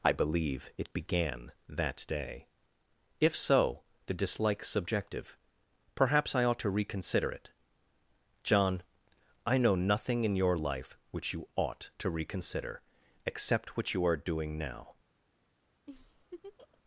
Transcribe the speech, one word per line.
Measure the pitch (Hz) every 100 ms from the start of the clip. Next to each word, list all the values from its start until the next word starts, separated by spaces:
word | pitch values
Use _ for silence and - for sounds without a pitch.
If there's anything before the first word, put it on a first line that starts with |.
I | 78
believe | 76 76 85 78 65 - -
it | -
began | - - 87 82 60 60 - -
that | 76 76 - -
day. | 76 65 60 - _ _ _ _ _ _ _
If | 160
so, | - - 135 73 - _ _ -
the |
dislike | 92 95 - 107 104
subjective. | - 104 85 107 - 62 - - _ _ _ _ _
Perhaps | - 127 147 -
I | 131
ought | 123 120
to | 104
reconsider | 98 101 98 - 107 73
it". | 62 - _ _ _ _ _ _ _ _ _
"John, | - 104 95 92 - _ _ _ _ _ -
I | 127
know | 120
nothing | 92 92 104 - 120
in | 113 95
your | 92 87
life | 76 67 - - _
which | 87 -
you | 85 - -
ought | 76 - - -
to | 98
reconsider, | 82 78 95 - 73 62 55 _ _ _ _
except | - - - 113 - -
what | -
you | 92
are | 87 80
doing | - 82 78 78
now". | 73 57 - - _ _ _ _ _ _ _ _ - 277 - _ _ 359 403 - - _